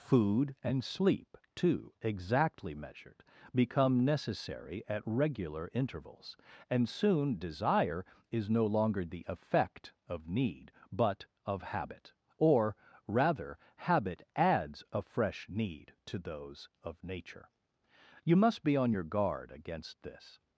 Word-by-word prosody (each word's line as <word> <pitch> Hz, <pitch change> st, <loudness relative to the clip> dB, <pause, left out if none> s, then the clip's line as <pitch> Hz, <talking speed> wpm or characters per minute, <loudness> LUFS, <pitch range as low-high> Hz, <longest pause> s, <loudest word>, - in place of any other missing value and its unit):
Food 130 Hz, +3 st, +4 dB
and 130 Hz, +1 st, 0 dB
sleep, 190 Hz, -1 st, +1 dB, 0.2 s
too, 175 Hz, -2 st, +1 dB
exactly 110 Hz, -, 0 dB
measured, 75 Hz, -3 st, -15 dB, 0.3 s
become 125 Hz, 0 st, +4 dB
necessary 135 Hz, -6 st, -2 dB
at 105 Hz, 0 st, -3 dB
regular 110 Hz, -, -1 dB
intervals, 115 Hz, -, -5 dB, 0.3 s
and 125 Hz, -2 st, +2 dB
soon 145 Hz, -, +2 dB
desire 80 Hz, -3 st, +1 dB, 0.2 s
is 110 Hz, -3 st, -2 dB
no 115 Hz, 0 st, +4 dB
longer 110 Hz, -3 st, +1 dB
the 85 Hz, 0 st, -11 dB
effect -, -, -1 dB, 0.2 s
of 85 Hz, -2 st, -8 dB
need, 120 Hz, +7 st, -2 dB, 0.2 s
but -, -, 0 dB, 0.2 s
of 100 Hz, -2 st, -3 dB
habit, -, -, -7 dB, 0.3 s
or 120 Hz, -10 st, +5 dB, 0.3 s
rather -, -, +1 dB, 0.2 s
habit -, -, +1 dB
adds 75 Hz, 0 st, +3 dB
a -, -, -1 dB
fresh -, -, -2 dB
need 90 Hz, -5 st, -5 dB
to -, -, -6 dB
those 70 Hz, -1 st, -11 dB, 0.2 s
of 85 Hz, +1 st, -11 dB
nature. 90 Hz, -1 st, -11 dB, 0.8 s
You 170 Hz, -, +7 dB
must 225 Hz, +2 st, +5 dB
be 145 Hz, -1 st, +5 dB
on 125 Hz, -3 st, +4 dB
your 95 Hz, -6 st, 0 dB
guard 100 Hz, +5 st, -1 dB
against -, -, -11 dB
this. -, -, -16 dB
110 Hz, 125 wpm, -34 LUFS, 90-135 Hz, 0.8 s, You